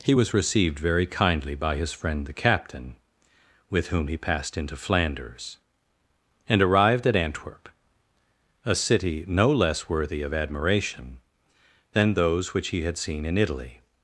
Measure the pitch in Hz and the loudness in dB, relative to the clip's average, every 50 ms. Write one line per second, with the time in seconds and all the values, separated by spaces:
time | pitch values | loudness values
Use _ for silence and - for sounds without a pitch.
0 | - - 139 127 113 - - 104 90 - - 113 92 82 76 - 82 85 85 87 | 4 4 4 4 4 4 2 0 0 2 2 2 2 2 0 -2 -2 0 2 2
1 | 92 90 - - 104 90 85 80 71 71 73 69 80 78 73 71 82 76 - - | 0 0 0 2 2 4 4 0 -2 -6 -6 -4 -2 -2 -2 -2 -4 -6 -6 -6
2 | - 82 78 76 71 73 73 - - 120 107 87 - - - 69 62 64 62 _ | -4 -4 -4 -4 -6 -8 -10 2 2 4 4 4 -2 -10 -16 -14 -14 -14 -16 _
3 | _ _ _ _ _ _ _ _ _ _ _ _ _ _ 98 87 82 - 90 85 | _ _ _ _ _ _ _ _ _ _ _ _ _ _ -2 -2 -2 0 -2 -2
4 | 78 71 80 78 - - 82 78 76 - - 82 76 73 78 71 - - 98 90 | -2 -2 -6 -6 -4 -4 -4 -2 -4 -8 -8 -8 -8 -8 -10 -12 -4 0 0 2
5 | 85 78 69 65 62 58 58 - - - - _ _ _ _ _ _ _ _ _ | 2 0 -4 -8 -12 -14 -16 -16 -18 -18 -18 _ _ _ _ _ _ _ _ _
6 | _ _ _ _ _ _ _ _ _ - 120 101 98 90 95 98 101 110 123 123 | _ _ _ _ _ _ _ _ _ 0 4 4 4 6 6 6 6 4 4 4
7 | 120 131 110 92 82 76 73 - - - - - _ - _ _ _ _ _ _ | 2 2 2 2 0 0 -4 -8 -12 -14 -16 -16 _ -20 _ _ _ _ _ _
8 | _ _ _ _ _ _ _ _ _ _ _ _ _ 117 95 - - - 120 98 | _ _ _ _ _ _ _ _ _ _ _ _ _ -2 -2 0 2 2 2 2
9 | 95 90 78 78 82 92 90 92 107 135 151 127 92 80 78 - - - 85 78 | 2 0 -4 -4 -6 0 2 4 4 4 4 2 2 2 0 -4 -4 -4 -2 -2
10 | 76 73 - 73 71 71 76 78 78 67 73 71 76 90 101 104 98 - - - | -2 -4 -4 -6 -4 -4 -2 -4 -4 -4 -4 -2 0 2 2 2 0 -4 -10 -12
11 | 60 62 64 - _ _ _ _ _ _ _ _ _ _ _ _ _ _ _ 107 | -16 -16 -18 -18 _ _ _ _ _ _ _ _ _ _ _ _ _ _ _ 2
12 | 104 107 101 90 87 82 82 90 90 - - 98 87 - - 87 78 85 - - | 4 4 4 2 2 2 2 0 -2 -2 -4 -4 -4 -2 -4 -2 -2 -4 -4 -4
13 | - 82 78 76 76 80 87 104 107 - 71 64 62 62 - - _ _ _ _ | -6 -6 -6 -4 -4 -2 2 0 0 0 -2 -8 -8 -14 -16 -20 _ _ _ _